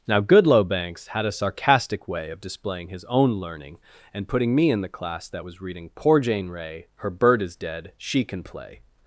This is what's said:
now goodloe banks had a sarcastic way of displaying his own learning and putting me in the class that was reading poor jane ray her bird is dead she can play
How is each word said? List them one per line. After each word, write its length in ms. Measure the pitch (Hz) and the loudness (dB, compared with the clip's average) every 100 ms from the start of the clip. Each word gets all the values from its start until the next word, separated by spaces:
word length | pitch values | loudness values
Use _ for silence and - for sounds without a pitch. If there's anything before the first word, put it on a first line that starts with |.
| - | 2
now 120 | 104 | 0
goodloe 480 | 104 190 170 117 90 | 6 6 8 4 4
banks 400 | 92 87 87 - | -2 -4 -10 -8
had 180 | 110 | -4
a 60 | 107 | -4
sarcastic 760 | - 101 - - 135 - 98 - | -2 -4 0 4 4 4 -8 -6
way 240 | 85 80 | -8 -8
of 100 | 82 | -10
displaying 480 | 95 - 98 90 87 | -12 -8 -8 -8 -8
his 160 | 92 - | -12 -2
own 280 | 127 135 | 2 2
learning 440 | 104 85 80 71 85 _ - - | 0 -8 -12 -14 -18 _ -20 -14
and 140 | 104 98 | -10 -4
putting 280 | 131 120 135 | 0 2 2
me 160 | 165 | 4
in 100 | 107 | 2
the 60 | 92 | -4
class 400 | - 87 82 - | -8 -10 -10 -10
that 180 | 90 | -12
was 180 | 87 87 | -12 -12
reading 280 | 95 87 85 - | -12 -12 -14 -2
poor 240 | 151 156 | 4 4
jane 300 | 120 104 90 | 4 -2 -4
ray 380 | 87 80 80 - _ | -8 -10 -12 -16 _
her 120 | 104 | -10
bird 320 | 90 120 120 | 4 4 4
is 140 | 90 - | 0 -6
dead 380 | 85 82 87 _ | -8 -8 -12 _
she 260 | - 139 | -2 -2
can 200 | 120 92 | -2 -6
play 380 | 82 - 52 - _ _ | -10 -14 -16 -20 _ _